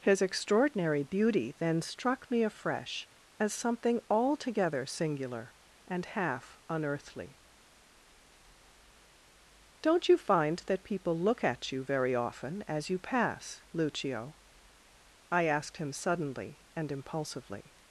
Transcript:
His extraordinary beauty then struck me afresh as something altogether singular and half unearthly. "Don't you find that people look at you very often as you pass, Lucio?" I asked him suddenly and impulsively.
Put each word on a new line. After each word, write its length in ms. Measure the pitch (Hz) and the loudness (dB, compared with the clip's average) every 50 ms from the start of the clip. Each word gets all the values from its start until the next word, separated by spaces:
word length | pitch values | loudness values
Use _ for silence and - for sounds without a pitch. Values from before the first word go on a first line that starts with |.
His 180 | - 208 196 190 | 6 6 6 6
extraordinary 840 | 190 185 - - - - 208 214 269 294 - 208 170 160 151 143 143 | 4 0 0 -6 0 2 4 4 4 4 2 0 2 2 2 2 0
beauty 500 | - 190 196 214 233 220 175 110 120 - - | 0 0 2 2 4 4 2 0 0 -4 -2
then 240 | 165 165 160 165 160 | 0 2 2 0 0
struck 460 | - - - - 254 262 - - - | -4 -10 -2 -2 -2 -2 -2 -4 -2
me 100 | 247 233 | 0 2
afresh 640 | 226 214 - - - 175 139 117 123 - - - - - - - - - - - | 2 0 -2 -4 -4 -2 -2 -2 -4 -8 -10 -10 -10 -12 -20 -20 -20 -20 -4 -2
as 140 | 214 208 - | -2 -2 -2
something 480 | - - 233 233 - - 233 240 220 - - | -2 -2 -2 -2 0 0 0 0 0 0 2
altogether 800 | 202 214 240 269 302 - - 262 208 220 190 165 156 131 127 | 2 4 4 2 0 0 -2 -4 0 2 2 2 0 -2 -4
singular 680 | - - - 170 156 147 139 135 123 123 113 113 120 - - - - - - - | -4 -4 -2 -2 -2 -2 -4 -4 -6 -6 -8 -8 -12 -18 -20 -20 -20 -20 -20 -10
and 180 | - 185 180 180 | -6 -6 -6 -6
half 520 | - - 214 185 156 123 123 - - - - - | -4 -4 -2 -2 -2 -2 -4 -8 -16 -20 -20 -8
unearthly. 720 | - 165 160 151 143 143 143 - - - 123 90 135 139 - - - - - - - - - - - - - - - - - - - - - - - - - - - - - - - - - - - - - - - - - - - - - - - - - - | -6 -4 -2 -2 -2 -4 -4 -8 -14 -12 -12 -12 -12 -14 -20 -20 -20 -20 -20 -20 -20 -20 -20 -20 -20 -20 -20 -20 -20 -20 -20 -20 -20 -20 -20 -20 -20 -20 -20 -20 -20 -20 -20 -20 -20 -20 -20 -20 -20 -20 -20 -20 -20 -20 -20 -20 -20 -20 -20 -20 -20 -20 -2 2
"Don't 260 | 311 330 359 - - | 4 4 4 6 6
you 80 | 359 | 6
find 400 | 349 - - 196 170 151 151 165 175 - | 6 6 4 4 4 4 2 0 -2 0
that 180 | - 196 185 - | -2 -2 -2 0
people 340 | - 208 185 - 180 165 | -6 -6 -2 0 0 0
look 260 | 165 175 208 240 - - | 2 2 2 2 2 0
at 280 | 156 117 - - - | 0 0 -2 -6 -6
you 120 | 139 131 135 | -6 -6 -2
very 320 | 135 139 135 127 127 127 | 0 0 2 2 2 2
often 480 | 120 120 110 - - - 123 170 208 - | 0 0 -2 -4 -6 -8 -8 -8 -8 -6
as 220 | - 151 151 147 - | -4 -4 -4 -2 -2
you 80 | 185 | -4
pass, 640 | 185 - - 269 247 214 151 101 - - - - - - - - | -4 -4 -2 0 0 2 0 -2 -6 -12 -14 -14 -16 -18 -8 -2
Lucio?" 600 | 165 160 147 - - - 139 127 110 110 147 - - - - - - - - - - - - - - - - - - - - | -2 -2 -2 -2 -4 -4 -4 -4 -6 -8 -10 -14 -18 -20 -20 -20 -20 -20 -20 -20 -20 -20 -20 -20 -20 -20 -20 -20 -20 -6 -2
I 120 | 175 175 170 | 0 2 2
asked 340 | 160 147 151 147 - - | 2 2 0 -2 -6 -8
him 160 | - 160 139 139 | -6 -6 -6 -6
suddenly 680 | - - 190 175 175 156 143 123 123 98 - 147 - - - - | -2 0 0 0 0 -2 -4 -4 -6 -8 -10 -12 -18 -20 -10 -6
and 160 | 165 156 143 | -6 -4 -4
impulsively. 840 | 143 139 131 - - 160 151 - - 135 - - 98 104 - - - - - - | -6 -8 -8 -6 -6 -6 -6 -6 -8 -12 -10 -10 -12 -12 -12 -18 -20 -20 -20 -20